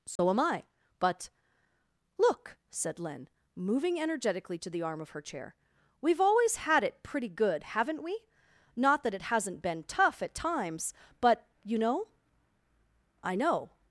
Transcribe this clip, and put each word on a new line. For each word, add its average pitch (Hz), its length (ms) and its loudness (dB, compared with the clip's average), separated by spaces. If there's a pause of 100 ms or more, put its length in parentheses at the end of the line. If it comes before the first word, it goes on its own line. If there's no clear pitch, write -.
"So 180 260 0
am 208 80 2
I, 285 240 0 (360)
but" 180 300 0 (880)
"Look," - 400 0 (140)
said - 260 -6
Len, 147 320 -8 (260)
moving 269 460 0
energetically 226 560 -2
to 175 120 -10
the 170 120 -4
arm 160 180 -4
of 156 120 -10
her 151 100 -10
chair. - 320 -14 (480)
"We've 311 180 2
always 440 360 4
had 302 280 2
it - 200 -6
pretty 240 260 -6
good, 170 320 0
haven't 247 400 -4
we? 359 220 -8 (520)
Not 277 280 2
that 220 100 0
it 190 160 -8
hasn't 196 320 -2
been 165 220 -4
tough - 400 2
at 165 100 -8
times, 208 580 -4 (280)
but 240 260 4 (180)
you 220 140 -2
know." 247 300 0 (1120)
"I 185 140 -4
know." 226 340 0 (220)